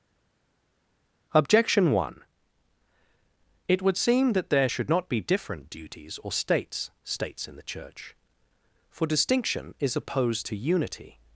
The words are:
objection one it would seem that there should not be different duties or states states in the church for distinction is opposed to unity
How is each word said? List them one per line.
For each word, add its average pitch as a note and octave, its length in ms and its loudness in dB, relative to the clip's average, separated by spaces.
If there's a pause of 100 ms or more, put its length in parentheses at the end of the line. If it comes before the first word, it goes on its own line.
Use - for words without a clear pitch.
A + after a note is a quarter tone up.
(1300)
objection F3+ 580 6
one D#2+ 300 0 (1400)
it F#3 160 2
would F#3 160 2
seem B3+ 340 4
that F#3 160 0
there C#3 200 4
should B2 260 0
not E3+ 180 2
be A2+ 140 0
different E2+ 480 -4
duties D#2+ 520 -14
or G2+ 80 -6
states - 600 -2 (120)
states - 460 -8
in D2 80 -14
the D2 60 -16
church - 520 -14 (760)
for - 160 -4
distinction D3+ 760 -2
is C3+ 160 0
opposed B2 520 -2
to A2 100 -4
unity B2+ 640 -4 (160)